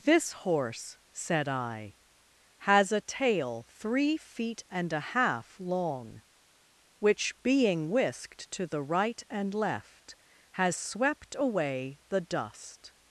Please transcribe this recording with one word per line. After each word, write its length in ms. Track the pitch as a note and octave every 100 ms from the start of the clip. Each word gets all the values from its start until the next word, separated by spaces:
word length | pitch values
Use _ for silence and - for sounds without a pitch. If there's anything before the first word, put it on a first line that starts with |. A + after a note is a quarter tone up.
This 280 | - E4 -
horse, 640 | - F#3+ D#3 A#2+ - - - _
said 360 | - - E3 C#3
I, 480 | C3 A#2+ A2 G#2+ - _ _ _ _ _ _
has 320 | - G3+ G3
a 100 | G#3+
tail 640 | - - C4 G3 B2+ A#2 -
three 480 | - G#3+ B3+ C#4+ D#4
feet 460 | - - A3+ A3+ -
and 220 | F#3 F3
a 80 | D#3
half 600 | - B3 A#3+ B2 - -
long, 640 | F3+ F#3 F3 C3 A2+ G#2+ _ _ _ _ _ _ _ _
which 360 | G#3 G3+ - -
being 480 | B3 C4+ A3+ E3+ D#3
whisked 580 | A#3+ F3+ - - - -
to 140 | -
the 160 | F3+ D3+
right 400 | C#3 F3 G#3+ A#3 -
and 240 | G#3+ G3
left, 640 | G#3 G3+ A2+ - - - - _ _ _
has 220 | - F#3
swept 600 | D#3+ - G3+ C4+ D4+ - -
away 640 | C4+ G3+ D3 C3 C3 C#3 _
the 120 | F#3+
dust. 720 | E3+ D#3+ A2 - - - - _ _